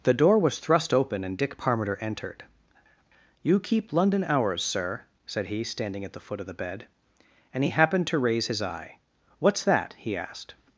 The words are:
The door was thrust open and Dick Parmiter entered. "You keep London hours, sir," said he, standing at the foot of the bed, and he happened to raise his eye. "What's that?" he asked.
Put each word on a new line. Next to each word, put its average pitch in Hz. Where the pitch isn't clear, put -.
The 127
door 170
was 165
thrust 160
open 127
and 95
Dick 139
Parmiter 110
entered. 101
"You 180
keep 220
London 190
hours, 117
sir," 95
said 101
he, 107
standing 101
at 98
the 107
foot 101
of 92
the 95
bed, 92
and 131
he 156
happened 170
to 165
raise 117
his 104
eye. 85
"What's 196
that?" 143
he 104
asked. -